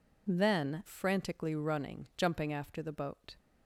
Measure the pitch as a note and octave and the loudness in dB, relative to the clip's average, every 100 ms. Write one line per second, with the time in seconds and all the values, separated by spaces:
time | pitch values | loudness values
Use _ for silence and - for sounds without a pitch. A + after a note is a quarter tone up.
0 | _ _ - F3 G#3 F#3+ C#3 D#3 - - | _ _ 0 4 4 4 0 -4 -8 -2
1 | F#3+ F#3+ F3+ F3 D#3+ D#3 D3+ D3+ C3+ - | 2 2 0 -4 -2 0 0 0 -2 -8
2 | C#3 - F3+ E3 D3+ D3 C#3+ - D#3 D3+ | -12 2 2 2 -2 -2 -4 -6 -6 -4
3 | C#3+ - - - _ _ | -6 -6 -16 -20 _ _